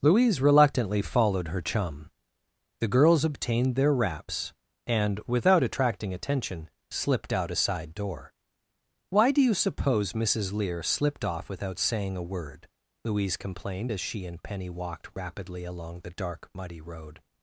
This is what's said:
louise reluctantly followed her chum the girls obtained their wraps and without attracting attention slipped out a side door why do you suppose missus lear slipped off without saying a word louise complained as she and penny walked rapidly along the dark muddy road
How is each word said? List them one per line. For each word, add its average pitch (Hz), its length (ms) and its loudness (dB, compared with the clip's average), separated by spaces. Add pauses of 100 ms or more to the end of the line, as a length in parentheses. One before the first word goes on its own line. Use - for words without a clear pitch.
louise 185 380 4
reluctantly 139 580 6
followed 98 500 2
her 85 120 -2
chum 80 480 -4 (720)
the 117 80 0
girls 143 360 6
obtained 127 520 0
their 139 180 2
wraps 92 580 -2 (360)
and 104 400 0
without 147 340 4
attracting 113 500 0
attention 92 600 -4 (180)
slipped - 420 -2
out 90 200 0
a 90 40 -4
side 82 380 -2
door 90 400 -6 (760)
why 214 180 4
do 277 140 4
you 247 100 4
suppose 120 640 0
missus 110 360 0
lear 95 300 -2
slipped - 420 -2
off 87 280 -4
without 95 280 -6
saying 98 380 -2
a 87 140 -4
word 82 400 -8 (340)
louise 101 320 0
complained 98 560 -6
as 104 100 -2
she 95 280 -6
and 87 160 -10
penny 95 260 -6
walked 87 460 -8
rapidly 90 500 -8
along 87 360 -8
the 87 200 -12
dark 87 320 -6
muddy 87 280 -10
road 78 400 -14 (240)